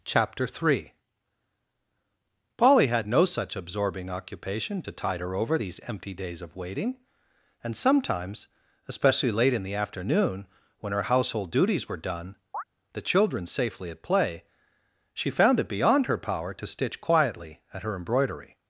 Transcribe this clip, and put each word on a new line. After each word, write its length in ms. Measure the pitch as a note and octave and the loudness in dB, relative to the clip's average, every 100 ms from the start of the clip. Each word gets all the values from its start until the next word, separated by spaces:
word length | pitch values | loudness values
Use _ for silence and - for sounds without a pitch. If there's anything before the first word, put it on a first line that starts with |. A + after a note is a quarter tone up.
Chapter 440 | - B2+ A2 - B2+ | 2 2 2 -2 -6
three 460 | - E3 A#2+ D#2 _ _ _ _ _ _ _ _ _ _ _ _ _ _ _ _ - | 0 0 0 -2 _ _ _ _ _ _ _ _ _ _ _ _ _ _ _ _ 4
Polly 300 | B3 C#4 C3+ | 6 8 6
had 200 | A#2+ | 2
no 200 | G#2+ B2 | 4 4
such 320 | F#3 - F#2+ G2+ | 4 2 -4 -6
absorbing 520 | E2+ G2+ G2+ F#2 F2+ | -6 -2 -2 -2 -6
occupation 720 | F#2 - F#2+ F#2+ G#2+ - G2+ | -6 -6 -10 -6 -4 -4 -6
to 100 | - | -6
tide 300 | - G2 F2+ | -4 -4 -2
her 140 | F2+ | -2
over 220 | F#2 A#2 | -2 0
these 240 | D3+ F#2+ - - | 0 -2 -6 -8
empty 240 | G#2 G2+ | -8 -8
days 300 | F2+ F#2 E2+ | -8 -8 -8
of 140 | E2+ F#2 | -10 -8
waiting; 420 | F2+ G#2 A3 B3+ _ _ _ _ _ _ | -6 -4 -4 -6 _ _ _ _ _ _
and 140 | A#2 A2+ | -6 0
sometimes 720 | B3+ C#4+ - F2+ F#2 G#2 - _ _ _ - | 2 2 2 -4 -4 -8 -12 _ _ _ -10
especially 420 | - C#3 C3 C3 | 2 4 4 0
late 240 | G#2 C3 | 2 2
in 80 | A#2+ | 2
the 120 | F#2+ | -2
afternoon, 720 | G2+ G#2+ - F#2 F3+ F3 F#2+ F#2+ _ _ _ | -4 -4 -4 0 2 2 -2 -10 _ _ _
when 120 | G#2 | -4
her 120 | G2+ | -2
household 460 | F#2+ B2+ B2 A2+ F#2 | 2 2 2 -2 0
duties 380 | B2 G3+ G#3+ - | 2 2 0 -4
were 80 | F2+ | -6
done, 400 | F#2 E2+ F2 - _ - - _ _ | -4 -6 -8 -14 _ -12 -12 _ _
the 80 | - | -8
children 460 | - F#3 G#3 B2 F2 | 0 2 2 0 -4
safely 420 | - A#2+ - F2+ | -2 -2 -4 -10
at 140 | E2 | -10
play 420 | - F#3+ A#2 E2 _ _ _ _ _ _ _ | 0 2 2 -4 _ _ _ _ _ _ _
she 160 | - C#3+ | -6 -4
found 280 | B2+ G#3 A#3+ | 4 4 4
it 80 | G2+ | 0
beyond 380 | G2+ C#3+ C#4+ | 2 4 4
her 140 | B3 G#2+ | 2 -2
power 340 | - F2+ F2 | -2 -2 -4
to 140 | G2 G2+ | -8 -10
stitch 340 | - B2 - | -4 -4 -4
quietly 640 | - E3 C3+ F2 E2 D2+ _ | 2 4 4 -2 -12 -16 _
at 100 | F#2+ | -8
her 140 | G#2+ F#2+ | -4 -4
embroidery. 600 | F2 B2 C3 D2+ - _ | 0 2 2 -2 -12 _